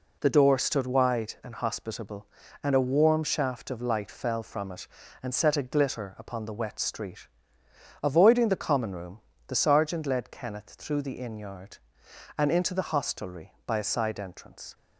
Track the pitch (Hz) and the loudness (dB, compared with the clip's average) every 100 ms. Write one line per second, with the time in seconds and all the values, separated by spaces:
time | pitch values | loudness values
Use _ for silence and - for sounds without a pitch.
0 | _ _ 143 147 139 131 - 143 127 131 | _ _ 4 6 6 4 2 -2 0 2
1 | 127 123 110 - 123 117 120 - - 107 | 2 2 -4 -10 -14 -4 -4 -4 -8 -8
2 | 104 101 - _ - - 147 135 127 139 | -8 -10 -12 _ -20 -6 2 2 4 4
3 | 156 156 156 - 131 127 - 113 123 110 | 4 4 0 -2 -2 -4 -8 -6 0 0
4 | 101 - 123 113 110 110 98 92 - - | -2 -4 -2 -2 -4 -6 -6 -8 -14 -20
5 | - - 127 - 160 147 127 151 139 - | -20 -10 -6 2 2 2 0 2 2 0
6 | 98 95 - 117 110 104 107 - - - | -8 -10 -8 -6 -6 -4 -6 -4 -8 -6
7 | 101 98 - _ _ _ _ _ - - | -8 -8 -20 _ _ _ _ _ -20 -4
8 | 147 147 208 240 226 190 - 143 107 92 | 2 8 8 8 2 0 0 0 0 -6
9 | 90 104 _ _ - 127 160 147 156 170 | -8 -12 _ _ -8 -2 4 4 4 -2
10 | 147 127 - - 117 104 - - - 147 | -2 -2 -4 -10 -8 -8 -12 -18 -4 -4
11 | 139 - 123 107 104 95 98 - _ _ | -4 -6 -8 -8 -8 -10 -14 -20 _ _
12 | _ - - - 147 170 180 185 - 151 | _ -20 -12 -2 2 2 0 -4 0 -2
13 | - - 95 90 85 _ - 110 101 123 | -2 -8 -8 -8 -14 _ -4 -2 -2 -2
14 | 110 107 95 - - - - - _ | -2 -2 -8 -10 -20 -18 -18 -18 _